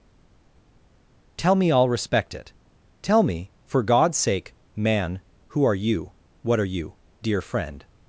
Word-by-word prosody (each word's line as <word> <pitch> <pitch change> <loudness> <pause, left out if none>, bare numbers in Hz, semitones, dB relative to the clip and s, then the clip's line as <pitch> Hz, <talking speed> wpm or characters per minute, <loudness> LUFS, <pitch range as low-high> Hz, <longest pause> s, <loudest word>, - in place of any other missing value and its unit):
Tell 185 +3 +3
me 180 -3 +3
I'll 125 -2 +5
respect 120 -1 0
it - - -14 0.5
tell 220 +2 +5
me, 90 +4 -4
for 135 -2 0
God's 120 +8 +4
sake, 95 -3 0 0.2
man, 105 -4 -1 0.3
who 145 - -1
are 105 - +4
you? 110 +3 -2 0.3
What 120 -1 +1
are 105 - +1
you, 90 -4 -6 0.3
dear 110 -4 -1
friend?" 75 -4 -6
110 Hz, 140 wpm, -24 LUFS, 95-130 Hz, 0.5 s, I'll